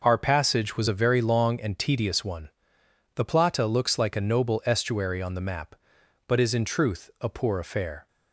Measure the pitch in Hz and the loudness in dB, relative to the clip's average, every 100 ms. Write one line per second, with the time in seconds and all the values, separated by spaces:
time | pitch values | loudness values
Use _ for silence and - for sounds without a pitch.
0 | 120 117 - 143 139 120 107 - 110 98 | 4 4 4 2 2 0 -2 -2 -2 2
1 | 117 123 113 117 117 120 107 98 - 135 | 2 4 2 2 2 0 -4 -4 -2 0
2 | 101 - 101 85 78 _ _ _ _ _ | 0 -2 -4 -10 -12 _ _ _ _ _
3 | _ - 117 160 170 - 110 120 123 - | _ -6 0 2 2 2 0 0 0 0
4 | 110 104 101 120 117 110 - 113 - 107 | -2 0 0 0 0 0 0 -2 -2 -4
5 | 95 92 92 92 95 87 76 - _ _ | -2 -4 -4 -4 -4 -6 -10 -18 _ _
6 | _ _ - 123 120 117 107 - 143 87 | _ _ -2 2 2 0 -2 0 0 0
7 | - _ 117 - 120 95 87 107 87 73 | -10 _ -8 -2 -2 -2 -4 -4 -4 -8
8 | _ _ _ | _ _ _